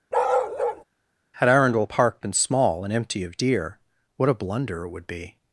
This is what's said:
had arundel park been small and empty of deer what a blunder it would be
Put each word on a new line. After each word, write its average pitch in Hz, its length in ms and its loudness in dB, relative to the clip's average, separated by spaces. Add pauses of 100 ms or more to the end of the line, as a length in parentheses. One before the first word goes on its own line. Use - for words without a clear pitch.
(1400)
had 127 100 4
arundel 123 360 4
park - 360 0
been 101 100 -6
small 98 540 0
and 101 80 -2
empty 110 320 -4
of 85 120 -12
deer 110 420 -2 (360)
what 131 140 2
a 127 60 0
blunder 98 480 -4
it 90 60 -10
would 87 180 -12
be 85 280 -10 (160)